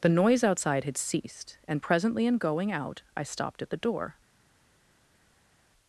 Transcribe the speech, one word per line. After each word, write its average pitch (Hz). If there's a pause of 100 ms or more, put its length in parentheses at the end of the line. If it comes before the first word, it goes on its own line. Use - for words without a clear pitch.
The 175
noise 214
outside 156
had 139
ceased, -
and 151
presently 220
in 240
going 175
out 147 (140)
I 151
stopped -
at 147
the 160
door. 165 (1700)